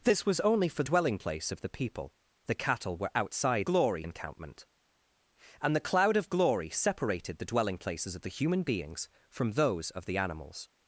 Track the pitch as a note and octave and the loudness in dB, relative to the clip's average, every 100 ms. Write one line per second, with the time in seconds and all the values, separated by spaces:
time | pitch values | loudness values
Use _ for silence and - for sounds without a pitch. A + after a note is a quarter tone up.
0 | - G3+ - F3+ G#3+ A3 F3 - C3+ F3 | 4 4 2 2 4 4 2 0 2 4
1 | E3 G2+ E2+ D#2 - F#2+ - - B2 - | 4 0 -2 -4 -6 -6 -8 -4 -4 -4
2 | C#2 _ _ _ - A#2 - A#2+ G2 E2+ | -12 _ _ _ -6 -2 0 -2 -2 -4
3 | G2 A#2 G#2 - C3+ A#2 G2+ F3+ C3 E2+ | -2 -2 -2 -2 0 0 2 2 2 0
4 | D#2+ - D2+ - D2+ - - _ _ _ | -6 -10 -12 -12 -14 -16 -20 _ _ _
5 | _ _ _ _ - - D3 D3+ - F#3 | _ _ _ _ -20 -4 0 0 2 4
6 | G3+ G#3+ - F3+ E3+ G#2+ E2 - G#3 - | 4 4 0 2 4 2 -2 0 -2 0
7 | A2+ F2+ - E2 F2+ A#2 G#2 F#2 - E2+ | 0 0 -4 -8 0 0 0 -2 -6 -6
8 | F#2+ F2 F#2+ - D3+ F3+ D#3+ G#2 D2+ - | -8 -8 -10 -2 0 0 0 -2 -4 -10
9 | - _ _ - A#2+ A2 D3 F2+ D#2+ F#2 | -14 _ _ -4 -2 2 2 0 -6 -10
10 | E2 F#2 F#2+ D#2 D2 - - _ | -4 -2 -2 -4 -10 -14 -18 _